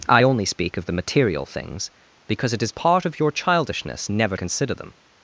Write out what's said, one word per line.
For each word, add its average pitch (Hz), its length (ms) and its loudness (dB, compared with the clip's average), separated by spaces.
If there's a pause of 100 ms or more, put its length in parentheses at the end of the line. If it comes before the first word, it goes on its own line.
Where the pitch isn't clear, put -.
I 123 140 8
only 123 240 4
speak - 320 -4
of 87 80 -6
the 90 60 -2
material 90 540 0
things - 460 -10 (360)
because 113 260 -2
it 110 80 -2
is 113 100 -2
part 175 340 2
of 160 140 -4
your 151 120 2
childishness - 760 -2
never 101 300 0
consider 92 380 -2
them. - 220 -10 (280)